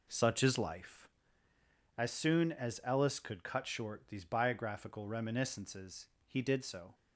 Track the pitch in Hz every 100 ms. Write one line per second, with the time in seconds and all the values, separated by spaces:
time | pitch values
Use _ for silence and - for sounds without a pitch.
0 | _ - 117 117 131 127 90 85 - -
1 | - _ _ _ _ _ _ _ _ -
2 | 120 - 160 165 165 151 123 104 123 135
3 | 143 - - 95 - 131 - - 110 104
4 | - 104 90 113 123 107 113 104 110 -
5 | 104 113 113 117 135 - 98 98 95 -
6 | - _ _ 131 127 135 131 90 85 -
7 | _